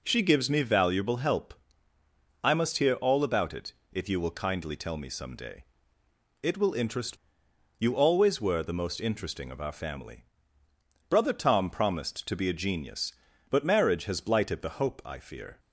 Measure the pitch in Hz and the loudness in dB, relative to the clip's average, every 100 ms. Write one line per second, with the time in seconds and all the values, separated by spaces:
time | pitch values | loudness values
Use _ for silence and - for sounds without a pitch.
0 | - 240 175 147 123 147 123 101 90 92 | 0 2 4 4 4 0 4 4 4 2
1 | 101 120 147 95 - - _ _ _ _ | 0 0 0 0 -2 -20 _ _ _ _
2 | _ _ _ _ 127 156 160 - 139 123 | _ _ _ _ 0 2 0 2 2 4
3 | 127 139 143 113 82 67 - _ _ 92 | 2 2 2 2 0 -4 -12 _ _ -6
4 | 92 92 85 - 95 92 78 73 92 78 | -2 0 0 -2 -4 -4 -6 -8 -6 -6
5 | 67 - 64 60 60 50 - _ _ _ | -8 -10 -10 -10 -12 -14 -20 _ _ _
6 | _ _ _ _ 151 185 196 131 113 123 | _ _ _ _ -6 0 0 0 -2 -2
7 | 117 - _ _ _ _ _ _ 113 123 | -8 -12 _ _ _ _ _ _ 0 4
8 | 151 175 208 180 101 85 80 87 87 - | 4 6 4 2 0 0 -2 -2 -4 -4
9 | 95 107 82 - 65 65 73 - 80 71 | -4 -4 -8 -8 -10 -8 -8 -6 -8 -8
10 | 57 58 _ _ _ _ _ _ _ _ | -12 -18 _ _ _ _ _ _ _ _
11 | _ 196 233 - 147 107 92 - 107 85 | _ 2 2 0 2 4 2 0 0 0
12 | 71 - - 90 92 85 98 87 65 52 | -6 -10 -6 -2 -2 0 -2 -4 -6 -8
13 | - - _ _ _ 135 147 214 139 85 | -10 -10 _ _ _ 0 2 4 4 2
14 | - 87 - 110 101 107 - - 139 - | -2 -4 0 0 2 -4 -6 -4 -4 -4
15 | - 67 - 65 50 - _ | -14 -14 -12 -14 -14 -16 _